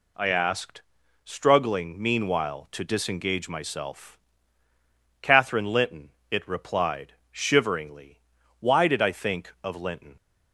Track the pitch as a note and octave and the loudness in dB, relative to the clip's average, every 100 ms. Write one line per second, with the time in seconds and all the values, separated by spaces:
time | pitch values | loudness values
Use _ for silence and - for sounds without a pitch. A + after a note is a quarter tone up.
0 | _ - G2 F2+ F2 F#2+ - - _ _ | _ -4 0 2 0 -2 -10 -18 _ _
1 | _ _ - - C#3+ C#3+ A#2+ G2 E2+ E2+ | _ _ -18 0 6 6 6 -4 -4 -4
2 | A2+ A#2+ G2 F2 D2+ C#2 D2+ - F2+ G#2+ | -2 0 0 0 -2 -6 -14 -10 -4 -2
3 | - F2+ F#2+ F#2+ F2 E2 D2 D#2+ C#2+ - | -2 -4 -2 -4 -6 -10 -8 -8 -10 -12
4 | - - _ _ _ _ _ _ _ _ | -20 -20 _ _ _ _ _ _ _ _
5 | _ _ - C3+ B2+ A#2 G#2 A#2 B2 D#2+ | _ _ 6 6 6 -2 2 2 0 -4
6 | D2 _ _ G2+ - F2+ - G2 E2+ C#2 | -18 _ _ -6 -4 -8 -2 0 0 -2
7 | C#2 _ _ - - C#3+ A2+ E2+ D2+ C#2+ | -12 _ _ -8 2 4 4 -4 -6 -16
8 | C#2+ D2 _ _ _ _ A2+ C#3+ F3 B2 | -20 _ _ _ _ _ 2 4 4 2
9 | G2+ F2 G#2+ F2+ - _ G2 F2 F2+ E2+ | 0 0 -4 -4 -8 _ -8 -6 -8 -8
10 | D2+ D2 _ _ _ | -16 -20 _ _ _